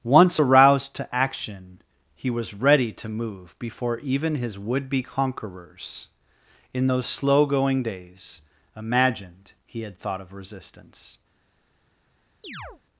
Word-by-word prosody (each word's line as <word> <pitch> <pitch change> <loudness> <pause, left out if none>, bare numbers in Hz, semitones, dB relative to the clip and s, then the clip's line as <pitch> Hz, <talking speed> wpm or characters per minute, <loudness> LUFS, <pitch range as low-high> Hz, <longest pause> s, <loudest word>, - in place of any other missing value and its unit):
Once 155 +7 +7
aroused 135 0 +7
to - - -7
action, 100 -8 -3 0.3
he 130 - -5
was 120 -3 -4
ready 125 +1 +4
to 110 - -10
move 105 -7 -8
before 120 0 -5
even 145 +3 -2
his 120 -6 -5
would 125 +7 -4
be 135 -1 -1
conquerors, 110 - -7 0.6
in 130 0 -1
those 130 -1 +1
slow 140 +1 +3
going 135 -1 +1
days, 95 -6 -7 0.3
imagined 110 -5 -1
he 115 -1 -9
had 105 -5 -11
thought 95 +1 -6
of 95 0 -17
resistance. 95 0 -12
120 Hz, 120 wpm, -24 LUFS, 100-135 Hz, 0.6 s, Once